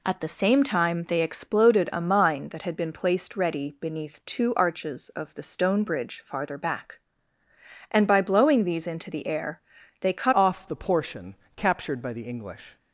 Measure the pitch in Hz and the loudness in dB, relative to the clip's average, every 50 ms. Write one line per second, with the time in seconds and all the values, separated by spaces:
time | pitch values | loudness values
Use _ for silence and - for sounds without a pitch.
0 | _ 190 185 - 165 160 - - 190 202 247 277 277 - 214 175 170 170 170 170 | _ -2 -4 -2 -4 -6 -2 0 2 4 4 4 4 2 2 2 2 2 0 -4
1 | 170 - 170 165 165 160 - - - _ - 208 220 233 220 208 175 - - 170 | -4 -2 0 0 0 0 -2 -8 -6 _ 2 6 6 6 6 6 2 2 -2 -4
2 | 170 175 190 202 190 165 151 135 147 - - 156 - 180 160 156 165 160 160 - | 0 2 4 4 4 4 2 0 -6 -10 -10 -8 -6 -6 -4 -4 -6 -6 -6 -2
3 | - 180 180 180 - - - 202 185 165 151 143 143 147 143 _ - 160 156 160 | 0 0 0 0 -2 -6 -2 -2 -2 0 0 -2 -6 -6 -8 _ -8 -6 -6 -6
4 | 151 147 - - _ - - - 240 240 - - 180 175 170 - - 156 127 160 | -8 -8 -12 -14 _ -8 -2 0 0 0 2 2 2 2 0 -4 -8 -8 -8 -8
5 | - - _ - 156 - _ - 147 - - - 180 185 196 202 214 196 165 135 | -10 -10 _ -8 -10 -8 _ -12 -10 -10 -2 0 0 2 2 0 0 -2 -2 -4
6 | 120 123 - - - - - 135 147 - 143 143 - 170 143 - - - - _ | -4 -6 -10 -16 -12 -8 -6 -6 -6 -6 -8 -6 -4 -4 -4 -4 -8 -18 -20 _
7 | _ _ _ _ _ _ _ _ _ _ _ _ - - - - - _ - 214 | _ _ _ _ _ _ _ _ _ _ _ _ -20 -20 -20 -20 -14 _ 2 2
8 | 208 196 202 196 185 208 190 202 254 311 294 240 202 175 170 165 160 175 165 160 | 4 6 4 2 4 4 4 4 6 6 6 4 4 2 -2 -2 -4 -6 -8 -8
9 | - 175 165 151 - - 156 156 - 143 160 _ _ _ _ - - _ _ _ | -8 -8 -8 -6 -4 -4 -4 -4 -4 -6 -10 _ _ _ _ -20 -20 _ _ _
10 | - 190 180 - - 254 262 208 190 185 180 - - - 151 - - - 185 160 | -2 -2 -2 0 0 2 4 6 4 4 2 -2 -8 -10 -10 -6 -2 0 0 0
11 | 147 - - 107 87 92 101 _ _ _ _ - - 196 175 - - - 143 123 | 0 -4 -12 -12 -12 -14 -16 _ _ _ _ 0 0 0 0 0 -2 -6 -6 -4
12 | 120 127 117 120 110 120 120 120 107 95 85 - - - - _ _ _ | -4 -6 -6 -6 -8 -8 -8 -8 -8 -10 -12 -12 -18 -20 -20 _ _ _